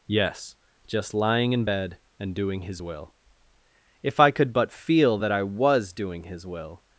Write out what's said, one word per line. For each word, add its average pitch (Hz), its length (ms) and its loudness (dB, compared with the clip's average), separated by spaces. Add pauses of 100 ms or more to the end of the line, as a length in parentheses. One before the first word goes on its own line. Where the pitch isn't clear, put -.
"Yes. 104 480 -2 (320)
Just 107 260 -4
lying 117 400 2
in 120 120 0
bed, 95 360 -2 (200)
and 95 160 -6
doing 95 280 -4
his 90 200 -10
will." 80 320 -12 (880)
"If - 160 -2
I 143 120 8
could 131 220 0
but 117 180 0
feel 147 460 4
that 104 140 0
I 101 120 2
was 110 500 2
doing 90 300 -6
his 87 220 -12
will!" 85 380 -10 (160)